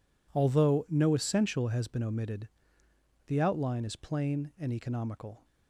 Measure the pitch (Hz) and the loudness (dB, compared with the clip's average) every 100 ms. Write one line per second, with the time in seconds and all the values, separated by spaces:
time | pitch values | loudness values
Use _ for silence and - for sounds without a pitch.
0 | _ _ _ 143 139 139 151 143 - 151 | _ _ _ 0 4 4 4 4 2 2
1 | 156 151 - 202 208 143 120 120 110 123 | 4 2 2 2 2 0 -2 -2 -2 -4
2 | 110 110 110 104 110 _ _ _ _ _ | -2 -2 -4 -8 -10 _ _ _ _ _
3 | _ _ _ 143 170 165 135 120 113 - | _ _ _ 0 0 0 -2 -2 -4 -8
4 | - 151 143 143 147 - 139 117 - 120 | -6 -2 0 -2 -4 -6 -6 -4 -4 -4
5 | 113 104 107 104 _ _ | -4 -8 -12 -16 _ _